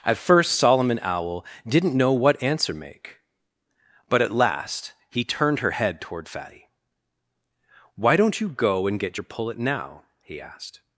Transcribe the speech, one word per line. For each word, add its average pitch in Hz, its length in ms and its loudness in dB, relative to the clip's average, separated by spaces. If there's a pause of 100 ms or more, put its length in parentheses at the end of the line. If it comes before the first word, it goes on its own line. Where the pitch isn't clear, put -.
At 117 140 0
first 175 360 4
Solomon 123 500 4
Owl 87 420 -4 (220)
didn't 151 280 2
know 131 160 4
what 135 300 2
answer 139 320 -2
make. - 460 -16 (880)
But 123 120 2
at 120 100 0
last 110 640 -2 (160)
he 120 140 -4
turned 147 360 0
her 113 120 0
head 92 300 -4
toward 85 260 -12
Fatty. - 420 -14 (1300)
"Why 113 200 4
don't 208 260 2
you 214 80 -4
go 98 380 2
and 101 120 0
get 95 200 -6
your 101 60 -8
pullet 113 360 -8
now?" 92 440 -6 (200)
he 73 180 -14
asked. - 400 -20 (160)